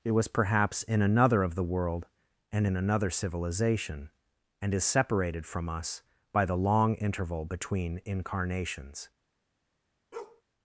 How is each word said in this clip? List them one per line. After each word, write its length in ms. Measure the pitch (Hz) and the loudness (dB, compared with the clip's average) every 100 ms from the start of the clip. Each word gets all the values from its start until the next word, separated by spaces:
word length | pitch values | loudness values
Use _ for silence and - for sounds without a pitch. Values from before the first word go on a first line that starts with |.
It 80 | 117 | 2
was 160 | 110 110 | 0 2
perhaps 560 | - 104 110 104 - | 0 2 2 2 -2
in 180 | - 110 | 0 2
another 420 | 101 110 127 110 | 4 6 6 6
of 100 | 92 | 2
the 80 | 85 | 0
world, 440 | 87 90 87 85 - _ _ _ _ | -2 0 0 -2 -6 _ _ _ _
and 140 | 104 | 0
in 140 | 101 92 | 2 2
another 320 | 98 107 95 | 2 2 0
civilization, 1000 | - 95 85 87 87 113 113 - 76 71 _ _ _ _ _ | -2 -4 -2 -2 0 0 0 -2 -10 -12 _ _ _ _ _
and 120 | 101 | 0
is 120 | 95 | 0
separated 600 | - 135 127 104 90 82 | 2 2 2 0 0 -4
from 240 | 80 90 85 | -6 -6 -4
us 340 | 82 80 - _ _ _ | -6 -8 -12 _ _ _
by 140 | 104 | 0
the 120 | 92 90 | 2 2
long 380 | 95 107 110 | 2 4 2
interval 480 | 110 104 98 85 82 | 2 -2 -2 -4 -4
between 560 | 78 90 - 98 85 87 | -6 -8 -4 -2 -2 -6
incarnations. 1040 | - 95 90 95 90 92 87 - 69 71 - _ _ _ _ _ _ _ _ _ _ 453 - _ _ _ | -6 -6 -4 -4 -2 -2 -4 -8 -12 -16 -18 _ _ _ _ _ _ _ _ _ _ -14 -14 _ _ _